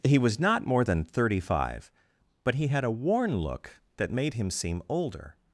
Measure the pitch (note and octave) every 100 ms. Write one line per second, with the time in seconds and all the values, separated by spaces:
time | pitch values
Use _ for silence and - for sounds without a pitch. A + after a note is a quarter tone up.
0 | C#3 C#3 A#2+ A2+ F#3 A3+ - B2+ A2+ E2+
1 | D#2+ - A#2 G2 - D#2+ B1+ A#1 - _
2 | _ _ _ _ - C3 D3 C#3+ B2+ A2+
3 | D3 A3+ A#3 A2 D2+ B1 - - _ -
4 | G2 B2 D3+ A2+ F#2+ - E2+ F2 - E3
5 | D#3 D#2 - _ _